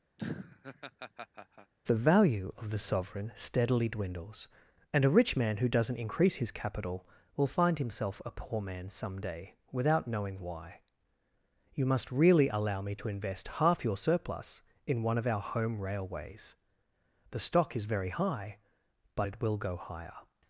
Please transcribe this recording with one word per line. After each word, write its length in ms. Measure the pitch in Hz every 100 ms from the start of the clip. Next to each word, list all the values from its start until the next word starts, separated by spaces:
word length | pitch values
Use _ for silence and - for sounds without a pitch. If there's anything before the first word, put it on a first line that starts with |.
| _ - - - - - 135 - 135 _ 127 - 120 - 101 - 101 _ -
The 180 | 113
value 480 | 131 190 190 104 92 -
of 140 | 110
the 80 | 107
sovereign 500 | - 95 87 101 110 -
steadily 520 | - 127 120 123 117
dwindles, 600 | 107 95 90 87 107 - - _ _ _
and 120 | 147
a 140 | 135 175
rich 180 | - -
man 220 | 113 107
who 100 | 120
doesn't 340 | 117 113 123
increase 340 | 113 - 180 -
his 140 | 113
capital 560 | - - - 92 92 - - _ -
will 100 | 139
find 320 | - 175 156
himself 420 | 123 - 104 -
a 80 | -
poor 280 | - - 110
man 280 | 95 92 92
some 320 | - 104 95
day, 340 | 95 85 92 _ _
without 380 | 127 135 156 120
knowing 320 | 113 101 95
why. 400 | 87 82 82 - _ _ _ _ _ _ _ _ _
You 120 | - 131
must 240 | 131 -
really 380 | 123 170 170 135
allow 340 | 107 107 98
me 140 | 101
to 160 | 101 113
invest 500 | 101 101 95 - -
half 240 | 160 175
your 140 | 117 98
surplus 640 | - 170 - 85 - - _ _ -
in 160 | 120
one 160 | 113 117
of 80 | 120
our 160 | 104
home 360 | - 117 113 110
railways. 760 | 95 101 95 85 78 - - - _ _ _ _ _ _ _
The 80 | -
stock 360 | - 170 156 120
is 80 |
very 260 | 104 104 92
high, 500 | - 190 120 101 - _ _ _ _ _
but 140 | -
it 160 | 101 107
will 160 | 110 107
go 180 | 101
higher." 380 | 90 - 82 85 - - _